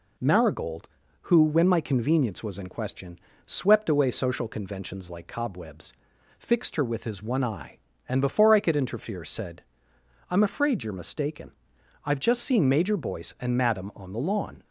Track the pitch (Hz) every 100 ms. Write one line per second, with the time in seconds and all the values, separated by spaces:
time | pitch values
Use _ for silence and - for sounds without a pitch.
0 | _ _ 131 196 240 117 82 80 - _
1 | _ _ - 170 156 151 180 175 - 131
2 | 117 160 120 90 110 92 92 - 107 -
3 | 90 85 _ _ - - 190 214 185 147
4 | 131 - 131 - 113 110 98 95 92 98
5 | 87 85 85 - 117 90 80 78 - _
6 | _ _ _ _ - 233 - - 123 113
7 | 117 95 107 131 123 92 71 - _ _
8 | - 131 131 - 214 214 175 147 131 113
9 | - 92 82 - 92 82 _ _ _ _
10 | _ _ _ 180 208 - 294 208 113 95
11 | 85 - 147 - 73 _ _ _ _ _
12 | - 143 - 240 - 240 135 139 180 202
13 | 117 87 - - 123 123 123 95 95 -
14 | 95 104 156 208 82 69 _